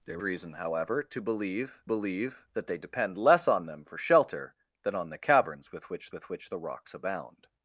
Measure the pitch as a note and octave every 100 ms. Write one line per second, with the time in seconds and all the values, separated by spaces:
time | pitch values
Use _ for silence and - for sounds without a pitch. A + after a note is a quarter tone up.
0 | - E2+ G2 F2+ E2 D#2 E2 E2 D#2+ C3
1 | C#3+ B2+ G#2+ A2 G2+ G2 C3 - - A2
2 | G2+ F#2 B2+ - _ A2 F#2 E2+ E2+ B2+
3 | G#2 F#2 B2 E3+ D3 G2+ D#2+ D2+ D2 -
4 | - E3 C3+ D#2 C2 _ _ _ G#2 G2
5 | E2 - - C#3 E2 D2 - E2+ - F2
6 | - E2+ - F2 - F#2 D#2+ B1+ - -
7 | F#2 F#2 B1 _ _ _